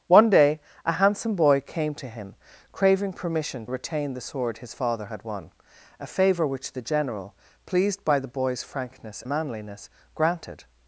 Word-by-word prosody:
One 210 +6 +10
day 150 -5 +7 0.3
a 165 - +2
handsome 200 +5 +2
boy 145 -5 +5
came 150 +1 -3
to 140 - -9
him, 105 -4 -11 0.4
craving 195 0 +3
permission 155 -9 -4
retain 145 +2 -3
the 125 - -8
sword 120 -4 -4
his 120 -1 -11
father 115 -4 -2
had 105 -1 -9
won, 105 -6 -8 0.5
a - - -9
favour 190 -4 +3
which 135 -1 -5
the 130 - -6
General, 120 -8 -3 0.3
pleased 195 +2 0
by 145 -2 +4
the 135 - -7
boy's 130 0 -2
frankness 130 -5 -9
manliness, 110 -9 -5 0.3
granted. 165 +2 -1
140 Hz, 160 wpm, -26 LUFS, 120-170 Hz, 0.5 s, One